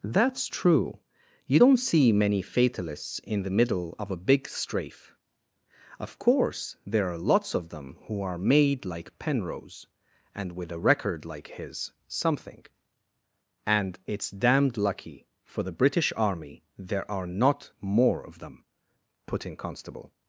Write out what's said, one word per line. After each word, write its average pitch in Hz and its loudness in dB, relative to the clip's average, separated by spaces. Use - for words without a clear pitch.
'That's 220 0
true; 143 2
you 139 4
don't 247 8
see 135 4
many 104 4
fatalists 95 -2
in 104 -2
the 92 -4
middle 98 0
of 107 -6
a 90 -4
big 135 2
strafe.' - -8
'Of - -10
course 240 0
there 104 0
are 85 -4
lots 135 0
of 85 -2
them 69 -12
who 101 -4
are 92 -4
made 139 2
like 85 -8
Penrose, 90 -6
and 95 -6
with 87 -6
a 85 -6
record 92 0
like 78 -10
his, - -12
something' - -4
'And 101 0
it's - -6
damned 123 2
lucky 95 -4
for - -6
the 87 -6
British 139 2
Army 82 -2
there 95 -4
are 95 -4
not 107 0
more 101 2
of - -18
them,' 80 -14
put - -6
in 87 -8
Constable. 73 -12